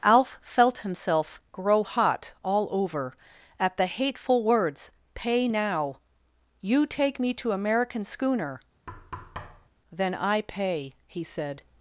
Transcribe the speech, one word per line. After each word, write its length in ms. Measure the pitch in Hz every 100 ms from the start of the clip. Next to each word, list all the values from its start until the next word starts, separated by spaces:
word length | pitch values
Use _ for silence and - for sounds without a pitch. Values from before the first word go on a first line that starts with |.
Alf 360 | 208 233 262 -
felt 380 | - - 247 247
himself 600 | 196 185 - 160 - - _
grow 320 | - 190 214
hot 500 | 202 - 190 - - _
all 240 | 190 202 208
over 420 | 196 190 156 127 - - - _ _
at 180 | 185 -
the 80 |
hateful 580 | 185 - 269 254 - 247
words 480 | 220 233 170 143 - _ _
"pay 340 | - 240 240 247
now." 500 | 214 208 170 143 139 _ _ _ _ _ _
"You 240 | 190 269 294
take 340 | - 277 269
me 140 | 247
to 180 | 247 233
American 520 | 196 208 226 240 226
schooner; 580 | 202 - 262 254 147 131 _ _ - - - - - - - - _ _ _
then 220 | 170 190
I 280 | 185 196 214
pay," 520 | 214 202 190 165 139 - _
he 160 | 175
said. 400 | 160 - 147 139 _ _